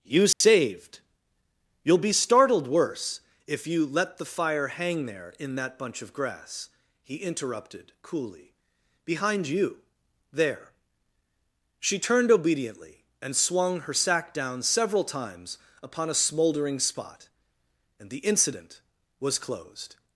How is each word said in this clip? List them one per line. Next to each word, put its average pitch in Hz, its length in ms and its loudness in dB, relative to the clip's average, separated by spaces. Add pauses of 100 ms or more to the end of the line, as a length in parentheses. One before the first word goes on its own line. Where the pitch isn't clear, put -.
"You 175 240 4
saved" 165 720 4 (800)
"You'll 170 160 6
be 202 140 0
startled 233 540 4
worse, - 540 0 (240)
if 151 220 -6
you 165 180 0
let 165 320 -2
the 160 80 -8
fire 151 440 -2
hang 170 360 -4
there 92 320 -12
in 139 180 -8
that 131 220 -6
bunch 123 240 -10
of 110 100 -14
grass," 117 580 -8 (340)
he 135 140 -10
interrupted 127 840 -8
coolly. 107 540 -10 (500)
"Behind 185 420 0
you, 170 360 -2 (480)
there." 139 420 -2 (1040)
She - 200 -2
turned 240 320 2
obediently, 143 760 0 (160)
and 131 160 -4
swung 180 440 0
her 143 120 -10
sack 170 400 0
down 127 300 -6
several 208 400 0
times 101 560 -8 (240)
upon 160 260 -6
a 151 140 2
smoldering 147 560 0
spot, - 500 -6 (680)
and 101 100 -18
the 131 160 -12
incident 143 560 0 (380)
was 135 180 -2
closed. - 600 -10 (180)